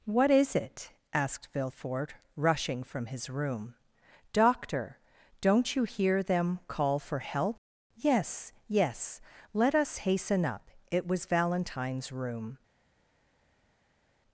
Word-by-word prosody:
"What 250 +6 +4
is 275 0 +6
it?" - - -3 0.2
asked 140 -2 -1
Villefort, 130 +1 -4 0.2
rushing 145 -4 +1
from 130 -1 -7
his 130 0 -7
room. 130 -4 -4 0.6
"Doctor, 230 +3 +3 0.4
don't 240 +8 +4
you 260 - +3
hear 195 -3 +2
them 180 -1 +1
call 140 -1 +1
for 145 -1 -5
help?" 185 - -2 0.4
"Yes, 235 - +1 0.2
yes; 195 - 0 0.3
let 240 +7 +4
us 300 -2 +2
hasten 190 -1 +1
up; - - -5 0.2
it 175 0 0
was 180 -1 -1
Valentine's 170 -7 -1
room." 120 -2 -6
175 Hz, 115 wpm, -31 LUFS, 135-210 Hz, 0.6 s, is